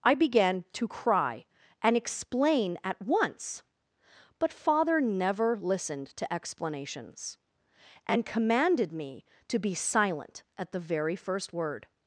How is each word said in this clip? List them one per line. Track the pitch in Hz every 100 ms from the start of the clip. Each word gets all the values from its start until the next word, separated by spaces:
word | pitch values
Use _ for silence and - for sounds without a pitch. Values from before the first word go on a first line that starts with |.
I | -
began | 269 311 226 185 185 -
to | - 233
cry | - 240 190 135 113 - _ _ _
and | 220 233
explain | - - - 247 294 294 190 175
at | 190 -
once. | 202 381 202 - - - _ _ _ _ _ - - _
But | 320
father | - - 302 320 320
never | 247 190 185 202 226 226
listened | 180 185 - 143 139 -
to | -
explanations, | 170 - - 160 147 139 143 104 - - - _ _ _ _ - - -
and | 214
commanded | 226 226 226 233 330 311 175
me | 160 139 127 _ _ -
to | 233
be | 196
silent | 170 - 220 202 151 - - _ -
at | 180
the | 185
very | 165 160 156 180
first | - 190 -
word. | 170 160 120 - _